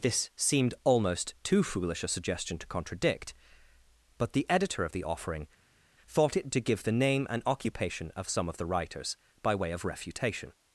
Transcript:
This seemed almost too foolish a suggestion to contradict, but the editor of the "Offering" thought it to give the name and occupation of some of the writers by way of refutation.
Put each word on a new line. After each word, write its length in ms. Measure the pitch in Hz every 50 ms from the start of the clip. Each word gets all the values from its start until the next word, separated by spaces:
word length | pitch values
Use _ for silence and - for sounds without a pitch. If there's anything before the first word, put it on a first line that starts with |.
This 300 | - 123 - - - - _
seemed 380 | - - - 151 139 127 123 - - _
almost 520 | 139 127 117 107 92 87 - - - - - _
too 180 | - 185 202
foolish 420 | 175 - - 98 90 85 82 - -
a 40 |
suggestion 500 | 87 - 92 85 - 90 - - - 87
to 100 | 80 -
contradict, 680 | - - 92 80 - 90 87 - 160 - - - - - - - - - - - - - - _ _ _ _ _ _ _
but 160 | _ 120 - -
the 140 | 135 - -
editor 340 | 170 185 196 185 - - 90
of 100 | 80 -
the 100 | 92 -
"Offering" 440 | 80 82 - - - 82 78 76 - _ _ _ _ _ _ _ _ _ _ _
thought 300 | - - 170 151 143 -
it 160 | 190 - 135
to 80 | - 135
give 240 | 113 - 113 101 -
the 80 | 110
name 360 | 113 120 135 135 135 139 139 -
and 140 | 117 117 -
occupation 680 | 127 135 - - 113 - - 98 87 - - 85 80 -
of 140 | 95 92 -
some 200 | - 110 90 85
of 80 | 82
the 80 | - 87
writers 500 | 82 90 87 82 - - - - - - _ _ _ _ _ -
by 100 | 113 104
way 180 | 98 95 85
of 140 | 85 87 -
refutation. 680 | 92 - - - 87 - - - 117 98 - - - - _ _ _